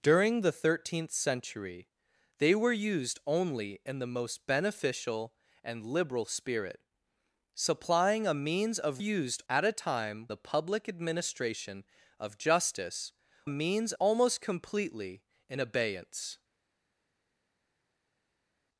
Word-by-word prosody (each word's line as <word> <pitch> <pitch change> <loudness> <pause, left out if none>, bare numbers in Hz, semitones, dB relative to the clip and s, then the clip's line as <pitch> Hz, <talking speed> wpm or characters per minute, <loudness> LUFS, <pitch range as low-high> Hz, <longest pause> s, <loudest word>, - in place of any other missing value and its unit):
During 200 +10 +7
the 170 -5 +4
Thirteenth 165 +1 0
Century 100 -8 -2 0.5
they 155 +6 +7
were 240 +3 +4
used 200 - -1
only 140 - -1
in 135 0 -6
the 125 - -4
most 120 -1 -5
beneficial 135 - 0 0.3
and 115 -1 -8
liberal 125 -4 0
spirit, - - -3 0.7
supplying 190 +6 +3
a 185 - +3
means 180 +10 0
of 150 +3 -2
used 175 - -1
at - - +3
a 220 - +5
time 110 - -3
the 105 - -7
public 200 +9 -2
administration 165 - -3 0.3
of 105 -1 -8
justice 165 +7 +2 0.3
means 180 +10 0
almost 240 +5 +4
completely 135 - -4 0.3
in 135 0 -5
abeyance. 115 -7 -2
150 Hz, 105 wpm, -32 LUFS, 115-195 Hz, 0.7 s, During